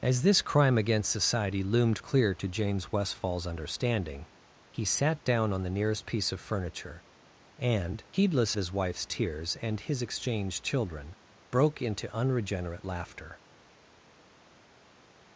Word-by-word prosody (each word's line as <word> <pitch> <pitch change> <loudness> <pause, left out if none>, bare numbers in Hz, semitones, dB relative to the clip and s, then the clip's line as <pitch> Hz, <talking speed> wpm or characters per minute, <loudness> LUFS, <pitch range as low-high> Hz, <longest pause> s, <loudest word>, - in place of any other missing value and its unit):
As 125 +1 +2
this 200 -1 +8
crime 135 -5 +5
against 105 -2 +2
society 100 -1 +2
loomed 115 +2 +2
clear 120 -8 +3
to 95 - -5
James 100 -2 -2
Westfall's 95 -3 -2
understanding, 85 - -3 0.5
he - - -4
sat 145 +9 +2
down 115 -4 +2
on 95 - -2
the 90 - -3
nearest 105 +3 -1
piece 105 -5 0
of 95 - -6
furniture, 95 -6 -6 0.5
and 110 -4 -1
heedless 145 - +3
his 95 -4 -2
wife's 95 -2 -2
tears 80 +3 -2
and 110 -2 -3
his 125 +4 -3
exchanged 100 -7 -3
children, 85 - -3 0.4
broke 145 +4 +3
into 105 -3 -4
unregenerate 100 -9 -2
laughter. 90 -3 -9
105 Hz, 130 wpm, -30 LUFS, 95-120 Hz, 0.5 s, this